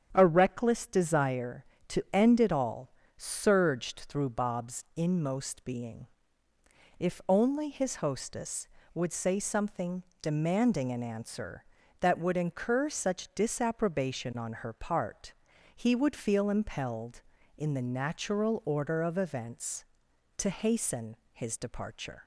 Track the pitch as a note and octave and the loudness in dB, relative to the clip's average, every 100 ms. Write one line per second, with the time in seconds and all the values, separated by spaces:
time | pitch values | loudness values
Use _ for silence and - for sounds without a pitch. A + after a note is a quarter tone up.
0 | _ F#3+ F#3 E3 F#3+ - A#3 A#3 - F#3+ | _ 6 8 8 4 4 0 0 2 2
1 | E3 D#3 C3+ B2+ B2 C3 - _ - - | 4 2 2 0 -6 -10 -18 _ -4 -4
2 | - F#3+ A3+ A#3+ A3 D3+ A#2+ A#2 C3 _ | 0 4 6 6 4 2 0 -4 -14 _
3 | _ _ - - G#3+ G3 F3 B2+ - - | _ _ -10 2 6 6 6 2 -6 -12
4 | - D3 C#3 A2+ B2 A#2+ A#2+ - - - | -8 -2 -2 0 -2 -2 -6 -12 -10 -2
5 | E3+ F3+ C#3+ C3+ - - - B2 A#2+ G#2+ | 0 0 0 -4 -8 -10 -8 -8 -8 -12
6 | B2 _ _ _ _ _ _ _ - - | -18 _ _ _ _ _ _ _ -20 -4
7 | F3 - - F#3+ B3 C#4+ D4+ - C4+ - | -4 -2 4 6 6 2 -4 -2 -2 0
8 | D3+ C3 - - E3 - - - - D#3+ | -2 -2 -8 -10 -8 -10 -10 -20 -12 -4
9 | F3 - F#3 G3 - G#3+ G3+ - F3 F3+ | -2 0 0 0 0 -2 -2 -4 -6 -6
10 | - _ D#3+ D3+ E3 F#3+ A#3+ D#3 B2+ B2 | -10 _ -2 0 2 4 2 2 -2 -4
11 | A#2+ A2+ A2+ - F#2 - - _ _ _ | -6 -8 -10 -10 -10 -12 -20 _ _ _
12 | F3+ D#3 E3+ F3+ F3 - - B3 D4+ - | 2 2 2 0 -2 -4 0 0 0 -2
13 | - F#3 - - A#3 - A#3 - G#3 D3 | -2 -4 -6 -2 -2 0 -2 0 -2 0
14 | C3 - B2+ A#2+ A2+ A2+ A#2 - - E3 | -2 -4 -6 -6 -6 -6 -10 -10 -2 -2
15 | A2 - - _ _ _ - - A#3+ A#3+ | -2 -8 -20 _ _ _ -20 -2 2 4
16 | D4 - - G3+ G3+ G3+ G#3+ - C3 A2+ | 2 0 0 2 2 0 -2 -4 -4 -4
17 | A#2 - - _ _ - D3+ C3+ B2 B2+ | -10 -14 -20 _ _ -6 -2 0 -2 -2
18 | C#3+ - - G#3 A3 A3+ - D3 C#3+ D#3+ | -4 -4 -4 -2 0 -2 -2 -2 -2 -2
19 | E3+ E3+ F#3 B2+ A#2 A#2+ - - - _ | 0 -2 -4 -4 -8 -10 -8 -8 -12 _
20 | _ _ _ - G3+ - A3 A#3 - B2 | _ _ _ -4 -4 0 0 0 -2 -4
21 | A2+ A2 _ - A#2+ - A#2+ - G#2 - | -8 -14 _ -10 -8 -6 -8 -8 -10 -10
22 | - - | -14 -14